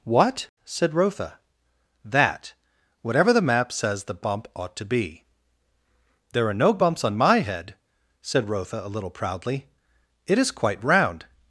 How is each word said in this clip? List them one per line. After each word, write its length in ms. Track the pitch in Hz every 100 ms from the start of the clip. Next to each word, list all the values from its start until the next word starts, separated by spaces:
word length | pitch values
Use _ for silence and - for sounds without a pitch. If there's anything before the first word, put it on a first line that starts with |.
"What?" 440 | - 117 220 262 - _
said 280 | - - 170
Rotha. 460 | 156 196 190 82 - _ _ _ _ _ _
"That; 500 | 107 135 135 80 - _ _ _ _ _
whatever 320 | 117 120 196
the 80 | 233
map 300 | 156 120 123
says 340 | - 110 101
the 80 | -
bump 340 | 95 107 101 -
ought 200 | - 90 -
to 80 |
be." 400 | 101 123 90 78 _ _ _ _ _ _ _ _ _ _ _
"There 140 | 120 110
are 60 |
no 200 | 101 170
bumps 300 | 196 175 165
on 140 | 113 104
my 220 | 151 233
head," 360 | 117 90 90 - _ _ _ _
said 280 | - 135 104
Rotha 360 | 104 90 113
a 40 | 101
little 200 | 104 92
proudly; 600 | - 98 92 120 135 - _ _ _ _ _ -
"it 100 | 214
is 140 | 262
quite 320 | - 110 98
round." 420 | 117 190 120 82 - _ _